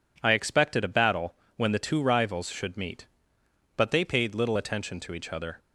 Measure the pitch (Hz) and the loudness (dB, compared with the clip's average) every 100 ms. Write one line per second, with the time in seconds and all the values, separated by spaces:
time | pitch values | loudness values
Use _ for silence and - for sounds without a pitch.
0 | _ _ 113 110 - - 151 120 101 117 | _ _ 2 2 4 2 4 0 0 4
1 | 113 90 85 _ _ - 113 104 - 156 | 4 2 -6 _ _ -2 0 0 0 0
2 | 131 120 110 87 90 - 95 95 90 - | 2 2 2 -4 -6 -8 -8 -6 -8 -8
3 | - _ _ _ _ _ _ - 110 160 | -18 _ _ _ _ _ _ 0 2 2
4 | 180 131 117 107 117 107 - 107 - 90 | 2 0 0 0 0 0 -2 -6 -6 -10
5 | - 85 - 82 82 - _ | -10 -10 -8 -8 -8 -12 _